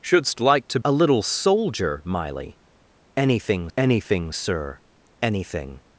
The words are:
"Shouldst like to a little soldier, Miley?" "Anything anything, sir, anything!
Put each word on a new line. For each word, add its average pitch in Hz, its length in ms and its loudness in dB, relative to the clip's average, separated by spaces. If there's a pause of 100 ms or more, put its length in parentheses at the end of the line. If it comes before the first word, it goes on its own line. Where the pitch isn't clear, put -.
"Shouldst - 380 0
like 135 300 2
to 135 120 -2
a 147 80 0
little 143 320 4
soldier, 123 800 0
Miley?" 78 540 -6 (600)
"Anything 110 500 0 (100)
anything, 104 520 0
sir, 78 500 -6 (400)
anything! 87 640 -4 (160)